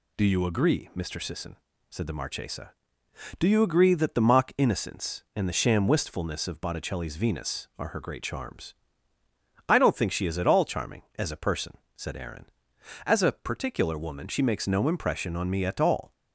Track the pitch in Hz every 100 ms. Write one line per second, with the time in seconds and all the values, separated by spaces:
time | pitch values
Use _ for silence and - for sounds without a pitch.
0 | _ - 101 92 90 87 165 107 - 90
1 | 90 90 - - - - _ _ _ -
2 | 78 76 67 - - - - _ _ _
3 | _ - - - 180 214 214 160 185 170
4 | 156 - 113 127 - - 135 95 - -
5 | - - _ - 92 85 123 110 98 151
6 | - - 82 78 - 80 87 82 - 90
7 | 85 76 113 73 - - - - 78 78
8 | 76 73 - 73 62 - - _ _ _
9 | _ _ _ _ _ _ - 233 247 -
10 | 104 - 92 80 92 185 156 - 57 50
11 | _ - 90 - - 87 - - _ -
12 | - 135 120 - - _ _ _ - -
13 | - 208 175 - - 120 262 - 82 78
14 | 80 71 82 - 131 104 - 95 131 175
15 | - 73 90 85 90 98 92 - 165 139
16 | - _ _